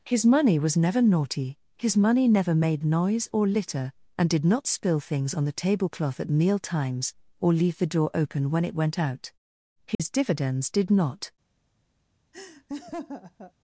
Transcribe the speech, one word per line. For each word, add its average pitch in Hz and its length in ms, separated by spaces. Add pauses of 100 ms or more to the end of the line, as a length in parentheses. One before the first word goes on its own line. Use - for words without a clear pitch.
His 233 200
money 240 340
was 156 180
never 180 240
naughty; 147 560 (200)
his 233 180
money 233 320
never 190 280
made 160 280
noise 175 480
or 214 160
litter, 165 460 (240)
and 175 120
did 156 140
not 202 240
spill 165 320
things 139 340
on 147 120
the 180 300
tablecloth 165 440
at - 100
meal 170 300
times, 131 540 (260)
or 175 140
leave 165 240
the 160 140
door 156 220
open 147 380
when 165 140
it 170 100
went 156 220
out. 143 340 (560)
His - 220
dividends 139 600
did 202 220
not 180 400 (2500)